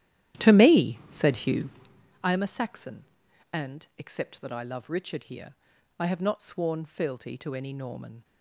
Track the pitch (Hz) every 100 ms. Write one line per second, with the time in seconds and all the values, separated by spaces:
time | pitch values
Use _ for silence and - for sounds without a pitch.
0 | _ _ _ - - 202 254 302 113 -
1 | - - 151 120 - 131 135 - - -
2 | _ _ 185 185 196 - 233 - - 208
3 | - _ _ _ _ 165 135 143 - -
4 | - - - - 131 120 120 127 - 170
5 | - 151 - 123 - - _ _ _ -
6 | 175 175 196 - - - 170 160 156 -
7 | 156 127 - 123 156 131 135 135 127 127
8 | 120 113 _ _